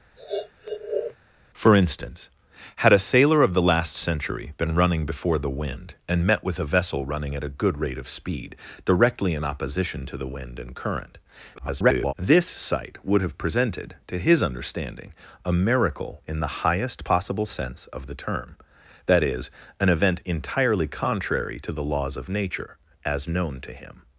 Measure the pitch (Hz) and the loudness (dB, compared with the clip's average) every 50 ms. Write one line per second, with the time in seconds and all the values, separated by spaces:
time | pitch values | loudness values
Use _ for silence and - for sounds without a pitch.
0 | _ _ _ - - - 403 392 - - _ _ - - 427 - - - - - | _ _ _ -20 -10 -6 -6 -6 -6 -8 _ _ -10 -10 -10 -10 -6 -4 -4 -2
1 | - - - _ _ _ _ _ _ _ _ - - 113 104 101 92 85 - - | -2 -4 -10 _ _ _ _ _ _ _ _ 2 6 6 8 8 6 2 0 -4
2 | 62 58 62 - - - _ _ _ _ _ - - - - - - 117 104 98 | -4 -12 -12 -14 -16 -16 _ _ _ _ _ -20 -20 -20 -8 2 6 6 8 8
3 | - - - 127 139 151 156 151 135 104 87 92 87 90 82 82 82 - - - | 6 6 6 6 6 6 6 6 4 4 4 4 4 6 4 4 0 0 0 0
4 | - 87 82 73 - - - 55 53 76 76 - 82 82 80 85 90 90 85 80 | 0 0 0 -2 -2 -6 -6 -8 -8 -12 -6 -4 -2 0 2 2 4 4 2 0
5 | 78 71 73 - - 87 82 73 69 69 67 69 76 71 60 55 90 90 - _ | -2 -2 -4 -2 0 0 0 0 0 -2 -2 -2 -4 -4 -6 -8 -12 -16 -18 _
6 | _ - 87 87 85 95 107 - - - - - 80 71 85 90 92 - - 71 | _ -2 0 2 4 2 2 0 0 -4 -4 -2 -2 2 2 2 2 2 -2 -2
7 | 67 67 73 73 73 71 71 69 73 73 69 - 107 98 80 73 76 69 64 67 | -2 -2 -4 -4 -4 -4 -4 -4 -6 -6 -4 0 0 0 2 0 -4 -4 -4 -6
8 | 65 - - - - 95 82 65 58 - - - - - - - - - 92 90 | -6 -6 -6 -6 -4 -6 -6 -6 -8 -12 -16 -18 -18 -18 -18 -6 2 2 6 6
9 | 117 120 120 - 101 92 82 73 73 71 69 - 76 65 71 90 90 - - 69 | 6 4 4 0 -2 0 0 0 -2 -4 -4 -4 -4 -4 -2 -2 -2 -2 -4 -8
10 | 67 69 - 65 67 65 67 67 65 60 62 60 60 64 67 - - 113 85 62 | -8 -8 -8 -8 -6 -6 -8 -8 -10 -10 -10 -12 -12 -12 -12 -8 -6 -6 -6 -6
11 | - - - - _ _ - - - - - - - 73 69 - 92 123 - 62 | -8 -10 -20 -20 _ _ -20 -20 -20 -20 -16 -10 -6 -6 -4 2 4 4 4 4
12 | 58 69 67 - 90 104 151 175 170 - - - - - - 65 - - - - | 0 -2 -2 -2 2 4 4 6 6 2 0 2 2 2 0 0 -4 -10 -16 -10
13 | - 95 101 98 95 82 71 - - 82 78 120 127 117 87 - - - - - | -2 2 2 2 2 0 -4 -4 -4 0 0 0 0 0 -2 -6 -10 -12 -14 -20
14 | _ - 90 90 92 156 170 147 104 71 62 64 67 - - 90 76 62 50 50 | _ -8 -6 -2 4 4 4 4 4 -2 -2 -4 -4 -4 -4 -4 -6 -8 -10 -14
15 | 50 50 - _ - - - - - 90 90 87 92 110 123 131 110 82 69 - | -16 -18 -20 _ -20 -20 -20 -6 -2 0 2 4 4 4 4 4 2 2 0 -4
16 | 58 58 60 - _ - 80 78 78 71 - - - 85 87 92 117 131 - - | -8 -8 -8 -12 _ -6 -2 -2 -2 -4 -4 0 0 0 2 2 -2 -2 -4 -6
17 | - - 90 90 - - 98 104 107 - - - 67 62 62 - - - - - | 0 0 2 2 2 0 0 0 0 0 0 0 -2 -6 -6 -10 -10 -8 -10 -10
18 | 69 71 69 - - - 101 62 57 - - _ - _ _ _ - - - - | -10 -10 -10 -8 -6 -6 -6 -6 -6 -10 -18 _ -20 _ _ _ -20 -20 -20 -6
19 | _ - 90 85 78 69 64 62 64 - - - - - - _ 98 92 87 80 | _ 4 4 4 4 2 -2 -4 -6 -8 -10 -16 -20 -20 -4 _ 2 2 4 4
20 | 98 95 87 85 _ 92 85 80 76 - - 139 131 123 110 92 80 76 - - | 4 2 2 0 _ -4 -4 -4 -4 -4 -2 0 2 2 2 2 0 -2 -2 -4
21 | - 127 117 98 - - - 67 57 52 55 58 - - 78 76 73 73 76 71 | -2 -2 -2 -2 -2 -2 -2 -4 -4 -6 -8 -8 -8 -6 -6 -4 -4 -2 -2 -2
22 | 71 69 69 71 - 90 95 104 101 92 - - - - - _ _ _ _ _ | -2 -4 -6 -6 -6 -4 -4 -4 -4 -4 -6 -8 -10 -12 -14 _ _ _ _ _
23 | _ - 73 71 - 82 82 90 90 78 67 65 - - - - - - - - | _ -4 -2 -2 -2 -2 0 -2 -2 -2 -6 -8 -10 -14 -14 -16 -16 -18 -20 -20
24 | _ _ _ | _ _ _